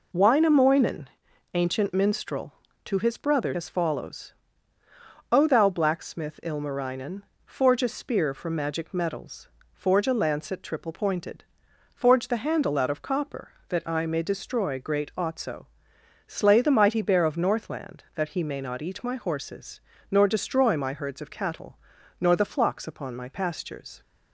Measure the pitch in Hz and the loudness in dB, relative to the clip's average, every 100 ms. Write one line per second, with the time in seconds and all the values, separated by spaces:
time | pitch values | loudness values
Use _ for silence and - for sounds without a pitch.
0 | _ 175 202 285 320 294 262 277 196 - | _ 2 4 4 6 6 6 4 2 -2
1 | 131 _ _ _ _ 175 175 - 202 190 | -12 _ _ _ _ 0 0 0 0 2
2 | 202 202 - 139 - _ _ _ - 196 | 0 0 -6 -6 -8 _ _ _ -4 -2
3 | 226 - 285 294 151 156 - - 170 143 | -2 -2 0 0 0 -4 -4 -2 0 -2
4 | 80 - - _ _ _ _ _ _ - | -6 -14 -20 _ _ _ _ _ _ -20
5 | - - _ 262 302 247 202 180 156 165 | -20 -20 _ 2 4 4 4 2 0 -2
6 | - - 156 - 165 151 147 139 131 131 | -8 -8 -8 -8 -6 -6 -4 -4 -6 -8
7 | 135 196 _ _ _ - 262 247 240 - | -10 -12 _ _ _ 2 2 2 -2 -6
8 | - 226 151 139 165 160 147 151 160 180 | -4 0 0 -2 -6 -4 -4 -6 -6 -4
9 | 170 127 127 - - _ _ _ 190 190 | -4 -6 -14 -18 -20 _ _ _ 2 2
10 | 233 247 160 151 - - - 160 165 - | 2 0 0 0 -4 -10 -6 -8 -8 -4
11 | 202 185 127 - _ _ _ _ _ _ | -2 -2 -6 -14 _ _ _ _ _ _
12 | 247 247 - 233 262 320 196 147 147 147 | 4 4 2 -4 0 0 0 0 0 -2
13 | - 277 294 - - _ _ 170 - 160 | -2 -4 -4 -10 -14 _ _ -4 -2 -2
14 | 165 160 165 202 - 247 175 135 135 147 | 0 -2 -2 -4 -2 -2 -2 -4 -2 -4
15 | 147 - 165 160 - - - _ _ _ | -4 -4 -4 -4 -10 -10 -14 _ _ _
16 | _ _ _ - 208 214 254 254 202 226 | _ _ _ 0 6 6 6 4 4 4
17 | 196 185 160 156 180 214 - 123 - - | 2 2 2 0 0 0 -4 -10 -10 -18
18 | _ - 151 185 156 139 131 123 160 190 | _ -6 -4 -2 -4 -4 -6 -6 -6 -6
19 | 240 247 185 143 - - - - _ _ | -8 -4 -4 -4 -6 -14 -14 -20 _ _
20 | _ 196 202 208 - 262 254 156 135 147 | _ 2 4 2 0 2 2 2 -2 -6
21 | 143 139 147 - 185 160 - - _ _ | -8 -8 -14 -6 -6 -6 -16 -18 _ _
22 | - _ 175 175 - - 196 - - - | -20 _ 2 2 0 2 0 0 -12 -10
23 | 135 123 123 - 185 - - - - - | -10 -8 -10 -6 -6 -6 -12 -14 -14 -20
24 | _ _ _ | _ _ _